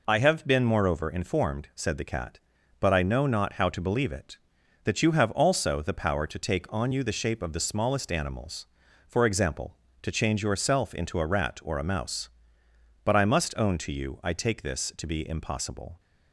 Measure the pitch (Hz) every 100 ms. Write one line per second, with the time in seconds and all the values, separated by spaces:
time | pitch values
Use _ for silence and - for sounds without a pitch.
0 | - 110 143 160 135 131 120 107 95 80
1 | 78 87 90 160 95 69 - - - 73
2 | 71 67 62 - _ _ _ _ 101 92
3 | 90 123 143 110 101 - 92 - 87 110
4 | 123 69 - - _ _ _ _ - 104
5 | 160 160 117 - 160 185 - 71 78 87
6 | 87 71 78 85 - 95 - 107 123 131
7 | 120 - 117 113 85 80 - 104 117 135
8 | - 82 71 64 60 - - _ _ _
9 | _ 120 120 95 90 71 - _ _ _
10 | - - 110 107 104 98 - 139 110 82
11 | 85 90 80 98 69 - - 73 78 95
12 | 58 - - _ _ _ _ _ _ _
13 | - 104 101 156 - - 107 87 - 69
14 | 67 - 90 85 117 - 73 67 - -
15 | 80 80 - 80 - 65 - - - 85
16 | _ _ _